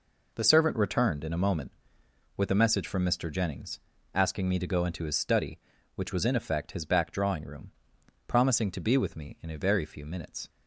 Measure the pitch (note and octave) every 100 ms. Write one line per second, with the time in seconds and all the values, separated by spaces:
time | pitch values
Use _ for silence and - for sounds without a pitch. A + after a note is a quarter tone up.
0 | _ _ _ - A2 D#3+ D#3 - G#2 -
1 | A#2+ D2 D#2 E2+ G2 E2+ B1+ _ _ _
2 | _ _ _ - G2 G2 A2+ G2+ - F#2+
3 | F2+ - E2 D#2+ F2 D2 D#2+ - _ _
4 | _ F#2 F#2+ - F#2 F#2 F2 F2+ F2 -
5 | D#2+ - - A2+ D#2 - _ _ _ -
6 | F#2 F2+ G#2 C3+ - D2+ - F#2 D#2 F2+
7 | E2 - G2 E2+ D2+ C#2+ F#2+ _ _ _
8 | _ _ - A#2+ C3 A#2+ G2+ - F2 C3+
9 | F#2+ - C#2+ - E2 D#2 F#2+ G#2 D#2 -
10 | D2 F2+ - - - _